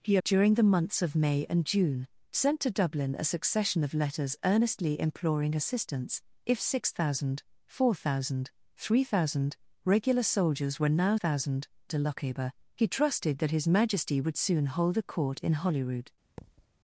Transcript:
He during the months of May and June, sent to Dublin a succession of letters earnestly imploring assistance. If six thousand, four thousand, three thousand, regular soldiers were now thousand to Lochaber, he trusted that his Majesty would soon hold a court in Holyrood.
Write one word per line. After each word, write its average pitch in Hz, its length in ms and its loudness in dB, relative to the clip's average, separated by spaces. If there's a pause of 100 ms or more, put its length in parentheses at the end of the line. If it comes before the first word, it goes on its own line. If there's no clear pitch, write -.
He 196 200 2
during 202 320 4
the 226 80 4
months 190 400 2
of 151 120 -4
May 147 320 2
and 175 200 0
June, 143 400 0 (240)
sent 294 300 0
to 254 100 0
Dublin 151 440 0
a - 100 -4
succession 175 580 -2
of 143 100 -2
letters 143 500 -2
earnestly 190 560 0
imploring 151 560 0
assistance. - 680 -6 (240)
If 247 120 0
six - 320 -4
thousand, 139 520 -2 (240)
four 254 260 0
thousand, 135 580 -4 (240)
three 247 280 0
thousand, 147 540 0 (280)
regular 226 380 2
soldiers 147 560 0
were 151 100 2
now 180 280 2
thousand 139 520 -2 (220)
to 151 80 0
Lochaber, 135 520 -4 (240)
he - 140 2
trusted 175 500 0
that 151 140 0
his 156 140 0
Majesty 180 540 2
would 151 160 -4
soon 151 300 0
hold 170 300 0
a 220 60 -2
court 135 380 -4
in 165 120 0
Holyrood. 135 580 -2 (880)